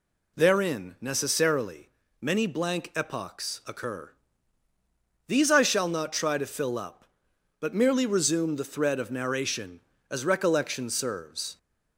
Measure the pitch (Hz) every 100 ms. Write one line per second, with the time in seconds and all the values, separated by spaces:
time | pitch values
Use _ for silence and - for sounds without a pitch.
0 | _ _ _ - 170 196 190 120 90 87
1 | 123 135 143 - 160 147 104 78 - _
2 | _ _ 135 202 220 139 175 175 - -
3 | 151 123 90 - - - - - 123 95
4 | 73 _ _ _ _ _ _ _ _ _
5 | _ _ - 240 294 294 254 202 175 165
6 | 156 - 156 147 131 - 135 120 92 -
7 | _ _ _ _ _ _ 156 185 254 262
8 | 247 196 151 165 165 143 - 143 147 135
9 | 117 127 127 135 135 - 95 87 _ _
10 | _ 135 143 190 190 156 139 - 120 -
11 | 127 95 78 - - - _ _ _